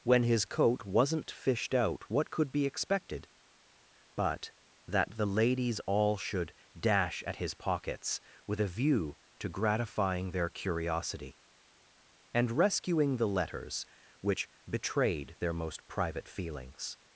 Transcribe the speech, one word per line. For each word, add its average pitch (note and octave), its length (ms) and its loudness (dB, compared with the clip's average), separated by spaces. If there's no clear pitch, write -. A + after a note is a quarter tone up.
When B2 200 6
his A#2 220 4
coat B2 400 2
wasn't C3+ 440 2
fished - 460 -2
out, G2 340 0
what C3+ 220 0
could D3 200 0
be C#3+ 140 0
expected, - 640 -4
but E2 360 -2
that F#2+ 240 2
the A2 160 -2
ladies A#2+ 540 2
all G#2 360 2
should F2+ 360 -4
dash F#2+ 460 0
at F2+ 120 -6
his E2 180 -4
pockets - 640 -4
with G2+ 120 -4
a G#2 80 2
view F#2+ 500 0
to G2+ 100 -4
gratifying G2 840 0
their F2 180 0
curiosity, E2 920 -4
and A#2+ 180 2
rescuing D#3 680 2
the A2+ 100 2
letters E2 580 -2
which - 280 0
betrayed F2+ 720 0
their E2+ 140 0
most E2 340 -4
private E2 400 -4
feelings. C#2+ 680 -8